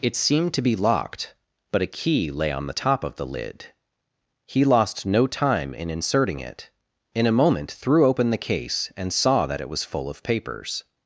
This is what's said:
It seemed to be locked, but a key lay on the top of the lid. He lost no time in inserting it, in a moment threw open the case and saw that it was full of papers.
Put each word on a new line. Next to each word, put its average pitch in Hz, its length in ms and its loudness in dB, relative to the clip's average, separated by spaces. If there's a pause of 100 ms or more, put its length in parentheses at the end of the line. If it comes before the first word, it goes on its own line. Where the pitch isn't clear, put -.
It 120 160 -2
seemed 170 380 0
to - 80 0
be 120 160 2
locked, 98 580 -2 (360)
but 98 100 2
a 90 60 0
key 117 440 0
lay 76 200 -2
on 71 160 -4
the 65 60 -6
top 131 320 0
of 71 140 -6
the 73 80 -4
lid. 64 420 -8 (760)
He - 180 2
lost 120 440 4
no 113 200 4
time 98 460 0
in 80 160 -6
inserting 82 500 0
it, - 300 -14 (460)
in 113 100 2
a 117 60 4
moment 113 400 2
threw 151 340 2
open 127 240 2
the 113 80 2
case - 580 -4
and 92 160 -4
saw 123 360 2
that 69 140 -4
it 67 100 -8
was 76 140 -6
full 69 240 -4
of - 140 -10
papers. 62 600 -6 (200)